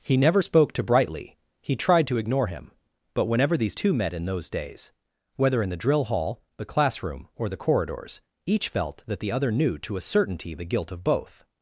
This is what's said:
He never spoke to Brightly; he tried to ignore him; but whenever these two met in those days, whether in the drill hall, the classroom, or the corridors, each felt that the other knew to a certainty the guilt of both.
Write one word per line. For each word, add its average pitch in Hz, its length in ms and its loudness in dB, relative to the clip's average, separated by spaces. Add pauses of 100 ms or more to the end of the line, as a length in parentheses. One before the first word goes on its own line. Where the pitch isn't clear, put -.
He 131 140 2
never 160 240 6
spoke 160 340 4
to - 100 -2
Brightly; 101 540 2 (220)
he - 160 -2
tried 170 320 4
to 127 80 0
ignore 117 320 0
him; 73 240 -10 (420)
but 104 120 0
whenever 131 320 2
these 110 180 0
two 196 200 0
met 92 200 0
in 85 120 -4
those 92 220 -4
days, - 440 -8 (460)
whether 131 220 2
in 95 100 0
the 90 60 -2
drill 135 280 2
hall, 104 360 -2 (180)
the - 80 -8
classroom, 90 720 -2
or 110 140 -4
the 95 80 -6
corridors, 90 640 -2 (240)
each 208 240 -2
felt 80 380 -4
that 107 100 -4
the 101 140 -4
other 135 180 0
knew 113 300 2
to - 160 -6
a 92 60 -4
certainty 95 520 -2
the 85 120 -8
guilt 92 260 -2
of 90 100 -8
both. - 420 -2 (180)